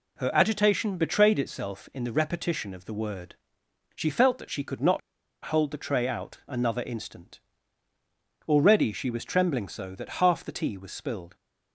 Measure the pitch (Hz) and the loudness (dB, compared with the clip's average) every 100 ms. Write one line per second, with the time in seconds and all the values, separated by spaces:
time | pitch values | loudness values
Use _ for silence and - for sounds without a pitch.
0 | _ _ 131 156 180 220 208 202 214 185 | _ _ 0 2 0 2 2 2 -2 -2
1 | 156 - 214 175 - - 101 95 - 135 | 0 4 4 4 -2 -4 -6 -6 -10 -4
2 | 120 120 151 175 - 160 101 92 - 104 | 0 0 0 -2 -2 -4 -6 -8 -6 -4
3 | 107 98 87 - _ _ _ _ _ - | -2 -4 -10 -16 _ _ _ _ _ -4
4 | 160 139 262 254 - - 139 135 151 - | -2 4 4 4 -8 -8 -6 0 2 0
5 | _ _ _ _ - 160 151 147 - 131 | _ _ _ _ 0 2 2 -4 -2 0
6 | 123 107 107 - - 123 123 113 - 117 | 0 -2 -6 -12 -6 0 2 0 -4 -6
7 | - - 85 - _ _ _ _ _ _ | -8 -14 -18 -20 _ _ _ _ _ _
8 | _ _ _ _ - 147 156 214 123 - | _ _ _ _ 2 6 6 6 4 0
9 | 131 117 - 180 185 135 95 - 95 92 | -4 -4 -2 0 2 0 -4 -8 -8 -8
10 | 113 - 180 170 - 143 147 98 92 - | -10 2 2 2 -4 -4 -4 -4 -10 -8
11 | 147 107 85 _ _ _ _ | -6 -6 -8 _ _ _ _